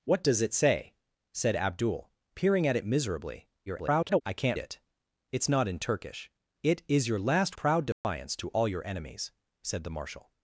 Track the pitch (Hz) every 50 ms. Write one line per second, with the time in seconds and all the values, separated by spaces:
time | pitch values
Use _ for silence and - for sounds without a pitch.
0 | _ 127 175 190 - 147 123 104 113 107 - - 151 143 107 69 - - _ _
1 | _ _ _ _ _ _ _ - - 117 101 80 90 - 90 - 117 113 87 69
2 | - _ _ _ _ _ _ - 175 196 196 190 165 139 123 113 92 104 123 151
3 | 143 104 85 78 78 76 58 58 _ _ _ _ _ 95 90 - 80 - 147 160
4 | 170 - 202 165 _ 101 92 - - 127 110 - - - - _ _ _ _ _
5 | _ _ _ _ _ _ - 123 - - 139 135 123 101 90 80 - - 110 90
6 | - 78 - - - - _ _ _ _ _ _ - 147 170 - _ - 139 143
7 | 123 117 113 98 98 117 147 185 196 170 - - - 147 156 170 147 120 113 _
8 | - 107 85 67 67 - - - - 85 - 110 117 107 92 87 - 101 95 90
9 | 78 - - 101 - - _ _ _ _ _ _ _ - - 92 80 85 80 76
10 | 73 69 - - - _ _ _